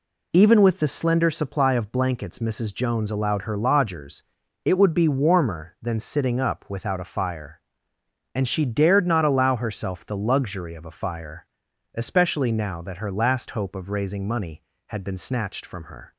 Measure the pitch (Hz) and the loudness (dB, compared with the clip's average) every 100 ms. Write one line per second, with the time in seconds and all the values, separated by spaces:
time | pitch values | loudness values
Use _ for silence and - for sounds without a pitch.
0 | _ _ _ 175 202 220 196 180 151 - | _ _ _ 6 8 8 6 4 0 0
1 | 165 165 165 - 143 - 135 123 107 127 | 2 2 2 0 -4 0 2 2 0 0
2 | 131 127 95 - 113 107 110 - 120 117 | 0 -2 -6 -4 -4 -2 -4 -2 -2 0
3 | 104 107 104 104 113 104 120 147 110 82 | -2 -2 0 -2 -2 -2 2 2 0 -4
4 | 69 - _ _ _ _ - 170 190 160 | -12 -16 _ _ _ _ 0 4 4 4
5 | 165 135 147 180 131 82 80 _ 117 113 | 2 2 4 4 2 -2 -10 _ -4 -2
6 | - 151 127 120 127 - - 98 107 92 | -2 -2 0 0 -2 -4 -8 -6 -4 -6
7 | 87 - 92 82 73 76 _ _ _ _ | -6 -4 -4 -6 -12 -18 _ _ _ _
8 | _ _ _ 127 131 - 139 113 160 202 | _ _ _ -2 -2 0 -2 2 4 4
9 | 175 160 151 131 131 120 113 - 101 92 | 4 2 2 2 2 0 -4 -4 -6 -6
10 | - 101 107 139 117 98 85 82 82 - | -6 -4 0 0 0 -6 -8 -10 -12 -6
11 | 92 85 78 78 _ _ _ _ _ - | -6 -6 -10 -14 _ _ _ _ _ -6
12 | 120 180 175 156 127 110 104 85 87 87 | 0 2 0 0 0 0 -2 -6 -8 -6
13 | 104 95 120 131 - 117 98 95 92 101 | -6 0 0 0 -4 -4 -4 -6 -4 -2
14 | 98 98 98 117 87 78 _ _ _ 104 | -2 -4 -4 -4 -6 -10 _ _ _ -8
15 | 92 92 - 127 101 - - 90 80 62 | -6 -6 -4 -4 -4 -8 -12 -12 -12 -16
16 | - | -16